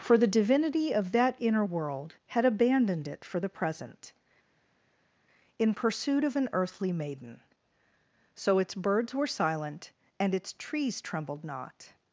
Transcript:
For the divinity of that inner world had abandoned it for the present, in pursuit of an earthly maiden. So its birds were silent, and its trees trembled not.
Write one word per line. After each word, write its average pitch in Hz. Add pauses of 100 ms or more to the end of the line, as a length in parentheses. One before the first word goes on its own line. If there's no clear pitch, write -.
For 233
the 233
divinity 277
of 185
that 247
inner 220
world 156 (120)
had 233
abandoned 226
it -
for 175
the 190
present, - (1400)
in 220
pursuit 277
of 269
an 269
earthly 185
maiden. 135 (960)
So 190
its 185
birds 202
were 285
silent, 156 (280)
and 190
its -
trees 294
trembled 151
not. 135 (180)